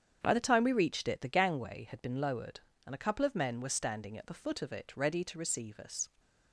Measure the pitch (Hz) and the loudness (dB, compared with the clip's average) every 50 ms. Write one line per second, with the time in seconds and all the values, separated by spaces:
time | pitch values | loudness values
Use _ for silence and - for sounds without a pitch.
0 | _ _ _ _ - - 202 240 - - 247 226 233 254 262 226 175 147 - - | _ _ _ _ 4 4 4 4 6 6 6 6 6 6 6 6 4 4 2 0
1 | - 123 110 - - 123 - 185 185 185 160 135 113 90 95 - 113 - - - | -2 -2 -2 -2 -4 2 4 4 4 4 2 -2 -4 -6 -8 -12 -10 -12 -12 -8
2 | - 123 123 135 147 143 131 113 110 - - - _ _ _ _ _ - 131 - | -6 -4 -2 0 0 0 -2 -4 -6 -8 -12 -16 _ _ _ _ _ -12 -10 -4
3 | - 214 208 - 277 285 - 190 143 127 117 120 127 135 - - - 123 107 107 | -2 -2 0 2 0 0 2 0 -2 0 -2 -4 -4 -4 -4 -2 -2 -2 -2 -4
4 | 104 101 110 104 - - 170 - - 302 311 - 156 123 113 98 - - - 123 | -6 -8 -10 -10 -10 -12 -14 -8 -6 -6 -4 -4 -6 -6 -6 -10 -10 -10 -4 0
5 | 139 151 160 175 180 - - 160 165 - - 127 117 107 104 - - - - - | 0 0 0 0 -4 -4 -6 -6 -4 -4 -4 -4 -6 -10 -12 -14 -14 -12 -6 -6
6 | - - _ _ _ _ _ _ _ _ | -6 -8 _ _ _ _ _ _ _ _